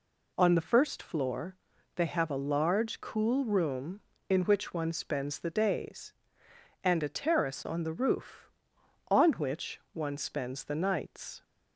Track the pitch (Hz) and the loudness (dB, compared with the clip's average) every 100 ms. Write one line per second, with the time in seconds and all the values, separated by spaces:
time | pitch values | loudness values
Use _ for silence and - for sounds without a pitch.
0 | _ _ _ - 180 170 - 240 302 - | _ _ _ 2 4 4 4 4 4 -2
1 | - 156 131 117 170 - _ _ _ - | -6 -2 -2 -2 -6 -12 _ _ _ -2
2 | 170 170 165 139 139 147 160 196 220 - | -2 0 -2 -2 0 2 2 2 -2 -6
3 | - 220 220 262 247 202 160 131 143 202 | -6 -2 0 0 2 2 2 -2 -6 -10
4 | _ _ _ 190 180 208 - 170 165 165 | _ _ _ 0 4 2 0 -2 -2 -4
5 | - 143 143 - 165 214 220 151 - - | -4 -2 -2 -4 -4 0 0 0 -4 -12
6 | - _ _ _ - - - _ 185 170 | -18 _ _ _ -20 -20 -20 _ 0 0
7 | 147 - 302 320 139 - - 170 160 170 | 0 -2 0 2 0 -4 -4 -2 -2 0
8 | 254 180 - - - _ _ _ _ _ | 0 0 -2 -20 -20 _ _ _ _ _
9 | _ 202 339 160 139 147 - - _ 165 | _ 6 6 4 -2 -2 -6 -12 _ -6
10 | 147 143 - 147 127 135 - 151 190 175 | -4 -4 -6 -4 -4 -6 -4 -2 0 -2
11 | - - - - _ _ _ | -4 -12 -16 -16 _ _ _